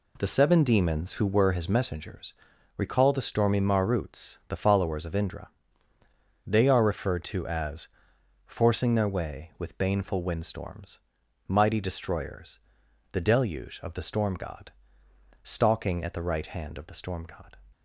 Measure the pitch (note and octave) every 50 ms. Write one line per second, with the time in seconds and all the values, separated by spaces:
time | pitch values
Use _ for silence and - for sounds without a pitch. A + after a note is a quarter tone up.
0 | _ _ _ - G2+ F#2+ - - C#3 D3+ F3 E3 D3 B2 A#2 G#2 F2+ E2 D#2 D#2
1 | E2 - - - G#2+ G2+ G2 G#2 G2 F#2+ F2+ F2+ E2 E2+ G2+ B2 B2+ - - D#2
2 | - - - - - - - _ _ _ _ _ _ _ _ - G2 - - B2+
3 | C3 C#3 C3 C3 - - - A2 G#2 G2+ G2+ G2+ G2 G2+ G2+ F#2+ F#2+ G#2 B2 G#2
4 | C#2+ - - - - - - _ _ _ F#2+ - - G#2+ G#2 G2 F2+ D#2+ D#2 D#2
5 | D#2+ E2 E2+ G2+ G#2 F#2 - - - - _ _ _ _ _ _ _ _ _ _
6 | _ _ _ _ _ _ _ _ _ - G2 A2 B2+ C3+ C3+ B2 A2 G#2+ G2 -
7 | - G2 F2+ F2 - - - F#2+ - - E2+ D#2+ D#2 D2 C#2+ - - - _ _
8 | _ _ _ _ _ _ _ _ _ _ - - A#2 A#2 A2 - C3 A#2+ A#2 A2+
9 | G#2+ G2+ F#2+ F#2 E2 D2+ C#2+ C2+ D#2 - _ _ F2+ - - _ G2 F#2+ G2 G2
10 | F#2+ - G2+ F#2 F2 F2+ E2+ E2 E2 - - D2 D2 - - - - - - _
11 | _ _ _ _ _ _ _ _ _ - F#2+ G#2 G#2 A2 A2 A2 F#2+ F#2+ - -
12 | - - F2+ D#2+ - - - - - - - - _ _ _ _ _ _ _ _
13 | _ _ - F#2+ E2+ G#2+ A2+ C3 C3 G2+ D#2+ C2 A1+ - - - - E2 - -
14 | - - - G#2+ G#2 G2+ F#2 - - - - - - - _ _ _ _ _ _
15 | _ _ _ _ _ _ _ _ _ - - - A#2+ A2 A2 - - G2 F2 F2
16 | E2 F2 - F2 E2+ F2 E2 D#2+ D#2 - - F2+ D#2 D2+ D#2 - D2+ - - -
17 | - F#2+ F2+ E2+ E2 - - - - - - - - - _ _